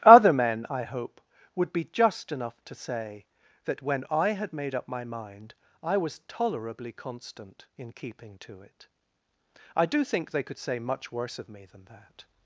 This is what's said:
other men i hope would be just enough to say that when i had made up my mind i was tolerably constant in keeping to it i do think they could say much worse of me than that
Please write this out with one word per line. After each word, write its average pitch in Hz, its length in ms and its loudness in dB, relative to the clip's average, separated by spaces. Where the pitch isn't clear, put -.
other 214 300 12
men 117 360 0
i 127 140 -6
hope 120 380 -10
would 175 160 -2
be 170 120 -4
just - 480 0
enough 127 240 -6
to 127 100 -14
say 110 500 -8
that 143 160 -4
when 135 280 -2
i 165 220 0
had 196 220 -6
made 143 200 -6
up 127 140 -6
my 127 160 -8
mind 107 500 -12
i 170 140 -2
was 165 300 -4
tolerably 117 640 -6
constant - 760 -14
in 117 160 -14
keeping 107 460 -14
to 95 220 -18
it - 260 -20
i 170 100 4
do 294 180 0
think - 280 -2
they 139 120 0
could - 140 -12
say 123 220 -4
much 127 320 -6
worse 120 280 -8
of 110 100 -14
me 101 220 -20
than 95 140 -20
that - 400 -20